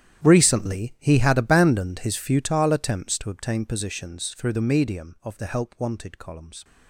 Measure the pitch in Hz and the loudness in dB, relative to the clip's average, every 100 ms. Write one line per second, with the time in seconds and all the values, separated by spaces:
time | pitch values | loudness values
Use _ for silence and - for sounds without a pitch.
0 | _ _ 147 180 - 113 101 95 117 - | _ _ 6 8 6 2 -4 -8 -10 -4
1 | - 143 135 131 113 160 175 104 90 92 | 2 4 6 2 4 4 6 2 -2 -6
2 | 113 - - 135 - 160 156 151 - 95 | -6 -6 -2 -2 0 0 0 0 -2 -6
3 | - - 107 95 - 113 110 113 101 - | -6 -8 -8 -8 -6 -4 -4 -6 -6 -10
4 | 87 85 - - 123 113 113 147 127 90 | -12 -12 -12 -6 -4 -2 0 0 0 -6
5 | 80 - - - 104 123 120 _ 120 113 | -12 -14 -16 -12 -6 -6 -6 _ -6 -6
6 | - - - 80 82 - - _ | -12 -16 -16 -16 -16 -20 -20 _